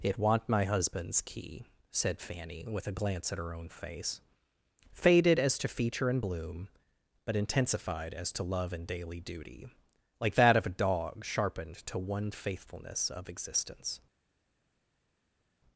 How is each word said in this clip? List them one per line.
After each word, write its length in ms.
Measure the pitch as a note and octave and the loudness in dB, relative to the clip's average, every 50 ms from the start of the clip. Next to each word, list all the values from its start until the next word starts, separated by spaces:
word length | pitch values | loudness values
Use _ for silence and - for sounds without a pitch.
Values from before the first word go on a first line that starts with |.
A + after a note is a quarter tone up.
"It 160 | - G#2 F#2+ | 0 0 0
wa'n't 320 | - G#2 G#2+ A2 A2+ - - | 2 2 4 4 2 2 2
my 160 | A#2 G#2 G2 | 2 2 4
husband's 560 | F#2+ G#2 G2 F2+ - - F#2 F2 G2 G#2 - | 2 2 0 0 0 -2 -4 -6 -2 -2 -2
key," 420 | - - - - - - - - A#2+ - _ _ _ _ | -4 -4 -12 -12 -12 -10 -12 -14 -14 -16 _ _ _ _
said 280 | - - - G2 E2+ - | -4 0 0 0 -2 -2
Fanny, 460 | - - F2 E2+ E2 E2 E2 D#2+ - | -8 -10 -10 -10 -10 -10 -10 -10 -8
with 220 | A2+ G#2 F#2+ - | -6 -6 -4 -4
a 40 | A2 | -4
glance 400 | F2+ F#2+ G#2 G2+ F#2+ F2 - - | -4 -2 0 0 0 -2 -4 -4
at 60 | G2 | -4
her 160 | F2 E2+ E2+ E2 | -4 -4 -6 -6
own 160 | E2 E2+ E2+ | -8 -10 -12
face, 520 | - - - D#2+ E2+ - - - - - _ _ _ _ _ _ _ _ _ _ _ _ _ - | -10 -10 -10 -10 -8 -6 -6 -6 -8 -8 _ _ _ _ _ _ _ _ _ _ _ _ _ -20
faded 460 | - - - F3+ F3 F3 E3+ F3 E3 | -14 4 6 8 8 10 8 8 6
as 200 | D#3+ C3 C3+ - - | 6 4 2 2 0
to 80 | - | -2
feature 420 | B2 - - A#2 A#2+ - - C3+ B2 | -4 -2 0 -2 0 0 2 2 2
and 120 | B2+ C3 | 2 2
bloom, 500 | A2+ F#2+ F2+ E2 D#2+ D#2+ E2+ E2+ F#2 - _ _ _ _ _ _ _ _ _ _ _ | 0 0 -2 -2 -4 -6 -6 -8 -8 -10 _ _ _ _ _ _ _ _ _ _ _
but 100 | - G#2 | -2 0
intensified 760 | G#2 G#2+ - - C#3 B2+ - - - - - E2 D#2 D#2+ E2 | 0 0 2 2 2 2 2 -2 -4 -2 -4 -4 -4 -6 -6
as 180 | - D#2 F2+ - | -6 -6 -6 -6
to 100 | - - | -4 -4
love 300 | F#2 F2 F#2 F#2 F2+ F2+ | -2 -2 0 0 0 -2
and 140 | F#2 E2+ E2+ | -4 -6 -6
daily 340 | F2 F2+ F2 E2+ E2 E2+ F2 | -6 -6 -6 -6 -8 -8 -8
duty, 480 | F2 - E2+ E2 D2 - B1+ - - B2 - _ _ _ _ _ _ _ _ _ | -8 -8 -8 -8 -10 -12 -14 -14 -16 -16 -18 _ _ _ _ _ _ _ _ _
like 140 | A#2 G#2+ - | -2 2 6
that 220 | - B2 A#2 A2+ | 8 10 10 10
of 80 | A2+ G2 | 8 4
a 60 | G#2+ | 0
dog 540 | F2+ - G#2 F#2+ F#2 E2+ E2 E2 - - A2 | 0 2 2 2 2 2 -2 -4 -8 -10 -10
sharpened 520 | - - - G#2 F#2+ - - D#2+ E2 E2+ - - | -2 0 0 0 0 0 -4 -10 -10 -12 -12 -10
to 120 | - - F#2+ | -6 -4 -4
one 320 | F#2 G2 G2+ G2+ G#2 G#2 | -2 -2 -2 -2 -2 -4
faithfulness 800 | - - - G#2 F#2+ - - - - E2 E2 F2 - - - - | -4 -4 -4 -4 -4 -4 -8 -14 -14 -12 -12 -10 -6 -4 -4 -4
of 180 | - F#2 F#2+ - | -4 -6 -10 -10
existence. 720 | F2 - - - - - - - - - - - - - _ _ _ _ _ _ _ _ _ _ _ _ _ _ _ _ _ _ _ _ _ _ _ _ _ _ _ _ _ _ _ _ _ _ _ | -10 -10 -10 -4 -4 -4 -4 -4 -12 -10 -8 -10 -10 -10 _ _ _ _ _ _ _ _ _ _ _ _ _ _ _ _ _ _ _ _ _ _ _ _ _ _ _ _ _ _ _ _ _ _ _